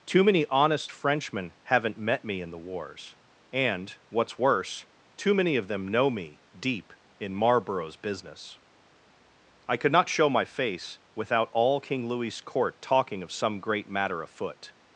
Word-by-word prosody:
Too 185 +1 +6
many 190 -7 +6
honest 150 +3 +3
Frenchmen 140 - -2
haven't 115 -4 +2
met 110 +1 0
me 100 -4 -4
in 85 -1 -10
the 85 - -11
wars, 90 +2 -11 0.3
and, 120 -7 0
what's - - -1
worse, - - +1 0.3
too 205 - +3
many 180 -7 +3
of 110 -6 0
them 95 -2 -4
know 125 +7 +4
me 80 - -8 0.2
deep 125 -9 -3 0.3
in 95 -2 -6
Marlborough's 115 -8 +1
business. 100 -4 -9 1.1
I - - +1
could - - +2
not - - +6
show - - +5
my - - +3
face - - -4
without 115 +1 +1
all 130 +5 +4
King 140 -3 -4
Louis's 120 -3 -4
court - - -2
talking 130 -8 +1
of 85 - -11
some 105 -2 -1
great 105 +1 -2
matter 100 -1 -1
afoot. - - -10
115 Hz, 160 wpm, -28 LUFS, 95-130 Hz, 1.1 s, Too